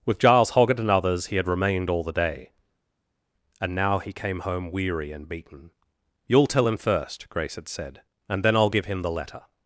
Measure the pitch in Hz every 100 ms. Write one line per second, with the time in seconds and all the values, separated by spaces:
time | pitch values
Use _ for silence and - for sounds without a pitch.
0 | - 107 123 123 110 - 120 120 110 98
1 | 90 90 - 95 90 90 98 92 90 85
2 | 82 82 85 67 - _ _ _ _ _
3 | _ _ _ _ _ _ 95 90 98 98
4 | - - 101 92 92 90 90 92 92 82
5 | 73 76 76 82 - 71 82 _ _ _
6 | _ _ - 123 143 139 117 110 - 90
7 | 67 - - 87 78 - 85 - 73 69
8 | _ _ - 98 110 110 107 107 95 95
9 | 87 82 73 - _ _